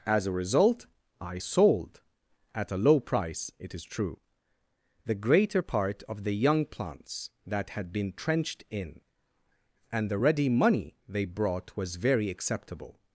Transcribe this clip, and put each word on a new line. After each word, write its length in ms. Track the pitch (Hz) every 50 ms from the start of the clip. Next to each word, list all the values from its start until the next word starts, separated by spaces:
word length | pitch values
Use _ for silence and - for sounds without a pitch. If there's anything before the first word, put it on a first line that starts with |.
| _
As 200 | - 107 107 92
a 60 | 98
result, 560 | 92 90 90 95 107 147 190 233 233 240 - _ _ _ _ _ _ _
I 180 | 92 87 90
sold, 640 | 92 - - - - 202 208 123 92 82 - - - _ _ _ _ _ _ _ _ _ _ -
at 160 | 113 104 -
a 60 | 98
low 240 | 92 104 139 156 139
price, 500 | - - - 113 87 82 78 - - - _ _
it 160 | - 90 -
is 80 | 87 -
true, 360 | - - - 104 85 - _ _ _ _ _ _ _ _ _ _ _ _ _ _ _ _ _ _
the 100 | 110 110
greater 460 | 101 101 113 143 190 214 - - 190
part 440 | - - - 110 98 98 101 - -
of 160 | - 107 104 98
the 100 | 104 104
young 340 | 104 120 143 156 156 151
plants 640 | - - - 104 82 71 - - - - - - - _ _ _
that 240 | 95 104 101 98 -
had 200 | - 110 95 87
been 220 | 87 104 101 98 95
trenched 500 | - - - 160 165 156 - - _ - _
in, 320 | 110 104 90 76 69 - _ _ _ _ _ _ _ _ _ _ _ _ _ _ _ _ _ _
and 200 | - 113 107 101
the 80 | 101 101
ready 320 | 117 147 160 143 143 135
money 460 | 120 117 170 240 196 113 78 73 _ _ _ -
they 160 | 98 101 101
brought 540 | 90 87 101 107 98 90 90 - - - -
was 180 | 95 90 87
very 340 | 87 95 127 135 113 107 98
acceptable. 720 | 90 - - - 113 101 - - - 76 67 62 - _ _ _